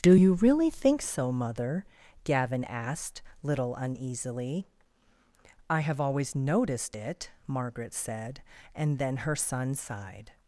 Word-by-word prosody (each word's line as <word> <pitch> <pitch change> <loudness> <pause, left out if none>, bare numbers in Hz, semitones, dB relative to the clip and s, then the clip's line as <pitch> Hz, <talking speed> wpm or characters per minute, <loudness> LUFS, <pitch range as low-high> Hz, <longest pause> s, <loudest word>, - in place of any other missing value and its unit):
"Do 180 +1 +11
you 185 0 +10
really 285 - +6
think 280 0 +4
so, 125 -2 -1
mother?" 125 - -3 0.4
Gavin 130 -3 +1
asked, 125 +6 -6 0.2
little 130 -4 -1
uneasily. 130 +5 -5 1.0
"I 160 -1 +3
have 155 -1 -1
always 140 -1 0
noticed 140 - +1
it," 110 +11 -8 0.2
Margaret 125 -3 -5
said, 115 +3 -5 0.3
and 150 -2 0
then 135 -1 -1
her 150 +2 -1
son 130 -1 0
sighed. 105 -5 -9
130 Hz, 125 wpm, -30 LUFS, 125-155 Hz, 1.0 s, Do